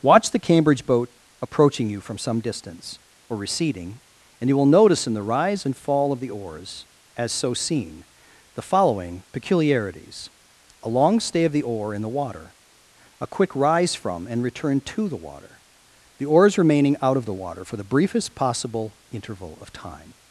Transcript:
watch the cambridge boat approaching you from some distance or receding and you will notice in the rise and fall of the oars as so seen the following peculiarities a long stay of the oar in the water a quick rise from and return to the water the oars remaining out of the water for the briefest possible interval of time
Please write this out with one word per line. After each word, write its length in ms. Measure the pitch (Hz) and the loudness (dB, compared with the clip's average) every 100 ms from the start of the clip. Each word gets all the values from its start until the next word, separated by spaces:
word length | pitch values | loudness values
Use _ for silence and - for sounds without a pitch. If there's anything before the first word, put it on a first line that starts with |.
watch 280 | 131 208 - | 8 6 6
the 80 | 220 | -4
cambridge 480 | - 165 156 139 - | 4 4 6 2 2
boat 240 | 120 123 _ _ _ | 0 0 _ _ _
approaching 440 | 127 - 147 - 110 | -4 4 4 4 -4
you 140 | 101 | -4
from 160 | - 101 | -10 -8
some 220 | - 113 | -4 -2
distance 600 | 113 - 98 85 - - _ _ _ | -4 -8 -12 -16 -18 -18 _ _ _
or 80 | 110 | -8
receding 640 | 101 - 165 101 87 113 _ _ _ _ | -6 -4 -4 -4 -10 -14 _ _ _ _
and 100 | 123 | 0
you 80 | 139 | 4
will 80 | |
notice 400 | 139 170 214 160 | 6 8 6 4
in 80 | - | 0
the 80 | 107 | -4
rise 420 | 101 123 180 202 | -2 -2 -2 -4
and 140 | 139 127 | -6 -8
fall 340 | - 143 143 | -2 0 0
of 80 | 127 | -2
the 100 | 127 | -8
oars 580 | 104 92 78 95 - - _ _ | -10 -12 -14 -16 -18 -20 _ _
as 160 | - 120 | -8 -6
so 220 | - 135 | -4 -4
seen 520 | 120 - 156 85 78 - _ _ - _ | -4 -4 -4 -4 -14 -20 _ _ -20 _
the 80 | - | -14
following 600 | - 190 180 101 87 87 - | 0 2 2 0 -6 -12 -12
peculiarities 1000 | 135 - 180 151 131 98 87 - - - _ _ _ _ _ | -12 -2 0 2 2 -2 -10 -18 -18 -20 _ _ _ _ _
a 80 | 117 | -4
long 300 | 120 151 226 | 2 2 2
stay 260 | - 170 | 0 0
of 60 | 165 | 0
the 100 | 147 | 0
oar 320 | 120 113 104 | -4 -6 -6
in 80 | 104 | -6
the 80 | 110 | -6
water 460 | 135 135 85 85 _ _ _ _ _ _ _ | -6 -6 -10 -18 _ _ _ _ _ _ _
a 80 | - | -10
quick 280 | - 190 | -2 -2
rise 380 | 135 143 165 175 | 2 2 2 0
from 320 | - 101 87 | -2 -6 -8
and 160 | 98 117 | -6 -4
return 400 | 120 - 147 139 | -4 -4 -2 -2
to 260 | - - 214 | -4 -6 -6
the 100 | 113 | -6
water 440 | 78 71 - - _ _ _ _ _ _ | -12 -18 -20 -20 _ _ _ _ _ _
the 80 | |
oars 320 | 143 160 202 196 | 4 6 6 6
remaining 400 | 165 147 143 143 | 4 6 4 2
out 140 | 131 135 | 2 0
of 100 | 110 | -2
the 60 | |
water 300 | 95 90 87 | -8 -10 -12
for 140 | 92 107 | -10 -10
the 60 | |
briefest 500 | 98 131 190 233 - | 0 2 2 -2 -6
possible 640 | - 131 120 123 113 110 _ _ | -4 -2 -2 -6 -6 -8 _ _
interval 480 | 117 - 95 90 78 | -12 -12 -12 -12 -16
of 100 | - | -18
time 440 | - 87 76 78 - _ | -16 -16 -16 -20 -20 _